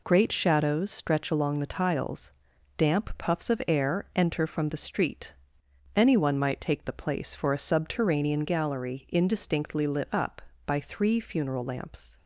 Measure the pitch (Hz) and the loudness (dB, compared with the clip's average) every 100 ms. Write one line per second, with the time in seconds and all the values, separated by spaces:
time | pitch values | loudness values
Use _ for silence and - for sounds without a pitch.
0 | - 180 226 - 180 151 147 151 202 - | 4 4 4 0 2 2 2 0 -2 -6
1 | - 156 - 151 143 147 143 - 185 151 | 0 0 2 0 0 -2 -4 -2 0 0
2 | - 151 - _ _ _ _ - 151 175 | -2 -6 -12 _ _ _ _ 0 2 2
3 | - - - 170 - 226 - 151 135 185 | -2 -6 -2 -2 0 -2 2 2 2 -2
4 | - - 175 - 160 - 151 151 - - | -2 0 2 2 -2 0 -2 -4 -6 -2
5 | 175 - - - - _ _ _ - - | -2 -2 -16 -18 -20 _ _ _ -4 4
6 | 247 240 147 139 139 - - 143 - - | 6 6 4 2 0 -2 -2 -2 -2 -6
7 | - 139 - - 143 143 - 160 160 - | -4 -4 -6 -2 -2 0 2 0 0 0
8 | 214 147 147 147 151 165 151 139 127 135 | 2 2 2 0 0 0 -2 -2 -6 -8
9 | - 175 185 214 - 151 147 156 147 143 | -2 2 2 0 0 -2 -2 -2 0 -2
10 | - 202 - - - - - 143 - - | -2 -2 -4 -6 -20 -12 -4 -4 -4 -2
11 | 208 226 - 165 135 131 123 127 - - | 0 0 -2 -4 -2 -2 -4 -6 -8 -12
12 | - - | -18 -20